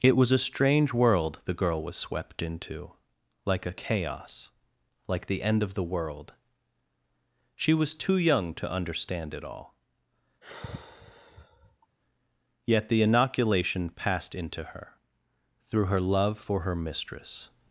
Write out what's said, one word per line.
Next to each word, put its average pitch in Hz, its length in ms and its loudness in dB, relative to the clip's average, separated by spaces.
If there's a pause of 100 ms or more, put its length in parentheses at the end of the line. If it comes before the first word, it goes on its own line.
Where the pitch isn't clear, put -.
It 127 160 6
was 123 140 6
a 131 80 6
strange 139 540 2
world 104 520 4
the 90 80 -2
girl 85 300 0
was 78 120 -8
swept - 460 -6
into, 82 520 -8 (520)
like 95 220 0
a 87 60 -4
chaos, - 760 -4 (580)
like 92 200 -2
the 98 160 -2
end 107 180 2
of 98 140 -2
the 98 80 0
world. 80 500 -6 (1200)
She - 200 0
was 156 180 0
too - 240 0
young 127 380 2
to - 160 -6
understand 85 640 -4
it 71 80 -10
all. 55 320 -12 (3000)
Yet 110 240 2
the 113 120 4
inoculation 107 880 2
passed - 460 -4
into 80 280 -8
her, - 320 -16 (720)
through 107 200 0
her 95 160 0
love 98 360 2
for 98 260 -4
her 90 120 -2
mistress. - 760 -8 (180)